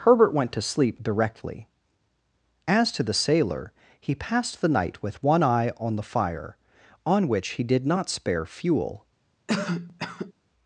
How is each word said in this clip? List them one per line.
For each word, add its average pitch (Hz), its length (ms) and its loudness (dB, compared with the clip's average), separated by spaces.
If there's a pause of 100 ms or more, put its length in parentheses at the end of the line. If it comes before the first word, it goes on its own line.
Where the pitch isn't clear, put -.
Herbert 233 320 8
went 135 200 0
to 110 100 -4
sleep - 400 0
directly. 110 640 -2 (1000)
As 226 260 2
to - 100 -4
the 107 100 -2
sailor, 120 580 0 (280)
he 143 160 -4
passed - 440 -4
the 165 140 2
night - 300 0
with - 180 -8
one 156 220 4
eye 120 340 2
on 113 180 -4
the 104 140 -8
fire, 85 480 -4 (480)
on 190 220 2
which 104 220 0
he - 140 -6
did 127 220 0
not 175 240 -2
spare 85 380 -4
fuel. 127 580 -4 (1600)